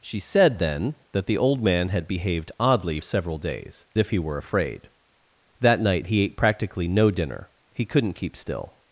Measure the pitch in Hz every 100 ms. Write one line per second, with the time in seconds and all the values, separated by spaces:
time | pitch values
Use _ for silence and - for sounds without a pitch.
0 | - 104 - 196 175 98 82 73 110 156
1 | _ 98 95 107 131 135 107 87 90 92
2 | 80 92 92 85 80 - 127 120 87 78
3 | - 101 85 78 82 60 50 - - 110
4 | 104 101 78 71 - 101 73 55 - _
5 | _ _ _ _ _ _ 120 113 107 90
6 | 87 107 98 - 110 107 104 - 85 98
7 | 110 90 76 50 - _ _ - 113 147
8 | 113 - 90 - - 62 50 _ _